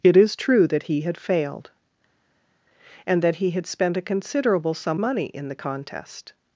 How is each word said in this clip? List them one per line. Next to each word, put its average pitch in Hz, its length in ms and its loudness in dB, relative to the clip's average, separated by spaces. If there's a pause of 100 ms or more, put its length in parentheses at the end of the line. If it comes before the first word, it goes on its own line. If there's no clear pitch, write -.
It 180 140 8
is 208 180 6
true 226 320 4
that 147 160 -2
he 147 180 -4
had 170 160 -6
failed, 151 520 -4 (1300)
and 180 180 2
that 170 140 2
he 185 140 -2
had 170 160 -6
spent 180 300 -2
a 185 60 -4
considerable 190 720 -2
sum 160 260 -4
money 220 280 -4
in 143 220 -12
the 135 80 -10
contest. - 760 -10 (220)